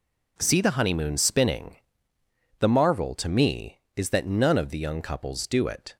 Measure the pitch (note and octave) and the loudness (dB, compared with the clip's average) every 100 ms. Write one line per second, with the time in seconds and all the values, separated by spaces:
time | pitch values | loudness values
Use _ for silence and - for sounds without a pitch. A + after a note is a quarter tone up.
0 | _ _ _ _ - F3 G3+ C3+ G#2 E2+ | _ _ _ _ 0 2 2 2 0 0
1 | D2+ D2 - - A#2+ C2+ - - _ _ | -2 0 0 2 0 0 -10 -20 _ _
2 | _ _ _ _ _ _ G#2+ B2+ D#3+ D3+ | _ _ _ _ _ _ 2 4 4 2
3 | C#2 B1+ E2+ F#2+ C3+ B1 G#1+ _ _ - | -4 -4 -2 2 2 0 -10 _ _ -6
4 | F#2+ G2 F#2 G2+ C3+ C3+ C#2+ D#2 D2+ D#2 | -2 -2 0 0 2 2 -2 -4 -4 -6
5 | - C#2 C2+ C2 - B2+ D2+ - - | -6 -8 -6 -8 -2 0 0 -6 -16